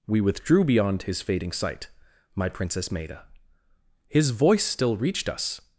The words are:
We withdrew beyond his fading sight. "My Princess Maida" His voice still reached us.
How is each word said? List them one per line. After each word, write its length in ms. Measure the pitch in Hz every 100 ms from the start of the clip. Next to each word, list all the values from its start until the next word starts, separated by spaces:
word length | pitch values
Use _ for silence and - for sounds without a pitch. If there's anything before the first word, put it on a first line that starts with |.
| -
We 140 | 107
withdrew 420 | 98 - - 180
beyond 400 | 165 113 101 95
his 180 | - 90
fading 300 | - 92 87
sight. 380 | - 87 65 - - - _ _
"My 140 | - 92
Princess 420 | - 90 92 -
Maida" 360 | 85 80 - - - _ _ _ _ _ _ _
His 240 | 151 143
voice 320 | 110 151 208
still 340 | - - 123 104
reached 320 | 143 - -
us. 320 | - - - _